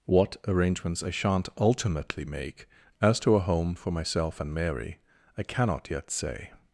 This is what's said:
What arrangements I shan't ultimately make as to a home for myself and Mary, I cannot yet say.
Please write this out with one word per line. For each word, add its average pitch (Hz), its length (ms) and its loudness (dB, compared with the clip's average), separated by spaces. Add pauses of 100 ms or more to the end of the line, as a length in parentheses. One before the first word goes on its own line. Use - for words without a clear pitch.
What 92 320 4 (100)
arrangements 90 560 0
I - 60 -4
shan't 95 480 0
ultimately 90 680 0
make 71 420 -10 (340)
as 107 200 4
to 110 140 6
a 104 40 4
home 87 360 0
for - 160 -6
myself 82 500 -4
and 73 140 -6
Mary, 78 460 -4 (380)
I 107 60 -6
cannot 110 460 -2
yet 71 200 -6
say. - 420 -6 (220)